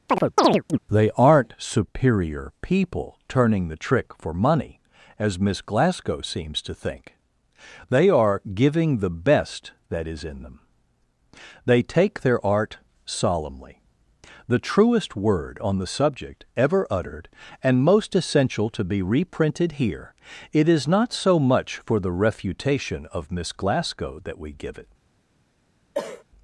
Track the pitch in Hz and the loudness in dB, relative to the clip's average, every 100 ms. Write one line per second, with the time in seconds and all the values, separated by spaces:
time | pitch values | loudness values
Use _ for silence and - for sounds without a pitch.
0 | - - 165 - 320 202 - - - 104 | -2 -2 2 2 4 2 0 -4 0 2
1 | 107 - 131 151 117 - - - 95 - | 2 6 6 6 2 -10 -4 -2 -2 0
2 | 131 107 82 71 69 _ - 190 180 82 | 2 2 0 -6 -12 _ -2 0 0 -4
3 | - _ - 131 120 104 87 78 - 117 | -10 _ -4 2 2 2 -2 -8 -2 -2
4 | - - - 85 120 160 - - _ _ | -2 -10 -8 0 2 0 -2 -16 _ _
5 | - - 107 90 98 87 - 104 170 180 | -20 -4 -2 0 -2 -2 -2 0 0 0
6 | - 76 - 98 78 76 - 85 92 67 | -6 -6 -6 -8 -8 -10 -10 -8 -8 -10
7 | - _ _ _ _ _ - - - 127 | -18 _ _ _ _ _ -20 -20 0 2
8 | 190 147 107 101 113 98 143 160 160 123 | 4 4 4 0 -4 2 2 2 0 0
9 | 95 85 90 139 82 - - _ _ 85 | -2 -2 2 2 2 -12 -18 _ _ -8
10 | 80 80 78 67 64 64 _ _ _ _ | -6 -10 -10 -12 -16 -20 _ _ _ _
11 | _ _ _ - - - - 123 - 165 | _ _ _ -20 -20 -8 2 2 2 0
12 | 202 - 131 120 98 101 110 - _ _ | 0 0 0 0 0 0 -2 -10 _ _
13 | - - 110 85 73 65 67 - _ _ | -14 -2 0 0 -4 -12 -18 -20 _ _
14 | _ _ - - - 120 - - 233 233 | _ _ -20 -20 -2 -2 2 2 4 2
15 | - 107 104 92 65 - 104 98 92 - | -2 -2 0 0 -2 -6 -2 -2 -4 -2
16 | 147 139 71 - - - 139 190 - 95 | -2 -2 -16 -16 -10 -2 0 0 -2 -4
17 | 73 73 - - - - 131 127 151 208 | -4 -12 -18 -20 -20 -4 2 4 4 4
18 | - 190 - 151 131 - 107 - 92 101 | 2 -2 2 2 2 0 -4 -2 -4 -2
19 | 90 123 180 - 156 - 175 143 107 - | 0 0 -2 -2 -2 0 -4 -2 -4 -4
20 | - _ - - - 151 156 165 127 196 | -14 _ -20 -20 -2 2 4 2 2 0
21 | 247 - 196 170 131 120 - - - 110 | 0 -2 2 4 4 2 0 -14 -2 -2
22 | 92 87 107 - 98 - 139 139 - 76 | 0 0 0 0 -8 -4 -2 -2 -4 -10
23 | 71 90 78 90 85 - 95 143 165 - | -8 -10 -8 -8 -8 -4 -2 -2 -4 -8
24 | 71 71 - - 78 73 - - - _ | -10 -10 -14 -12 -14 -12 -12 -12 -20 _
25 | _ _ _ _ _ _ _ _ _ - | _ _ _ _ _ _ _ _ _ -12
26 | - - _ _ | -10 -16 _ _